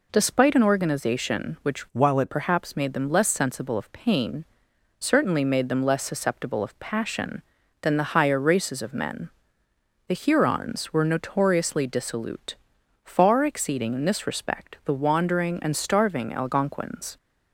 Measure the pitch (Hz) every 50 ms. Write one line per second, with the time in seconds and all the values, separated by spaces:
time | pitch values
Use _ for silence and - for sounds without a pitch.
0 | _ _ - 208 - - - - 254 294 285 277 220 202 202 190 185 160 147 135
1 | - 117 120 127 - - 113 - - - 160 - _ - 143 - - _ _ 120
2 | 139 143 139 135 131 - - 151 - - 175 - - - - 151 139 135 131 135
3 | 135 139 156 185 220 - - - 143 131 - - 131 135 120 101 - _ - -
4 | - 240 208 139 113 82 - 147 165 _ _ _ _ _ _ _ _ _ _ _
5 | - - - 285 302 196 170 147 139 135 135 131 127 127 131 131 131 135 135 135
6 | - - - - - 127 - _ - 123 117 110 101 107 - _ - - 214 220
7 | 226 - - - - - - - _ _ _ _ _ _ _ _ - 160 151 151
8 | 147 - - 170 151 143 139 135 135 151 175 196 - - 135 131 107 - 131 -
9 | 78 67 - - 170 - _ _ _ _ _ _ _ _ _ _ _ _ _ _
10 | _ - 185 - - 285 311 302 190 127 - - 50 - - - - - - 156
11 | 156 160 160 165 - - - 202 196 190 185 165 165 - - 156 139 127 - 123
12 | - - - 117 113 - - - _ - - _ _ _ _ _ _ _ _ _
13 | _ - - - 180 196 226 262 294 302 - - - - 143 127 117 110 123 131
14 | 143 175 214 - - - - - - - - - - _ - - _ - 143 131
15 | 143 147 151 165 180 170 175 175 175 175 175 - - 156 147 - - - 202 202
16 | 220 208 170 135 113 - - - 131 127 - 139 139 147 - - - - - -
17 | - - - _ _ _ _ _ _ _